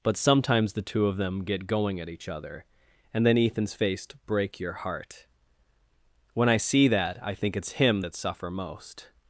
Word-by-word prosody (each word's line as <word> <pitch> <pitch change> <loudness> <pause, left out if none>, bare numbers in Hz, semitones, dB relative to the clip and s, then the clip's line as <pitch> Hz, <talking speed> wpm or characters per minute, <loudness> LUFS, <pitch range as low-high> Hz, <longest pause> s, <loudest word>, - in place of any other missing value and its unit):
But 110 -2 +1
sometimes 130 -7 +4
the 105 - -4
two 105 +1 0
of 100 -2 0
them 95 -1 -3
get 95 0 -4
going 105 -3 -1
at 85 0 -9
each 85 - -13
other, - - -10 0.5
and 115 +1 +2
then 115 0 +7
Ethan's 115 -3 +1
face'd 95 +7 -3
break 100 -2 -2
your - - -5
heart... - - -9 1.1
When 120 +1 +3
I 115 - +6
see 140 +5 +5
that, 100 -6 +1
I 100 -1 -5
think 105 +1 -3
it's 100 - -5
him 115 -8 +4
that 85 -2 -6
suffer 90 - -6
most... 95 +1 -10
105 Hz, 185 wpm, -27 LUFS, 95-115 Hz, 1.1 s, then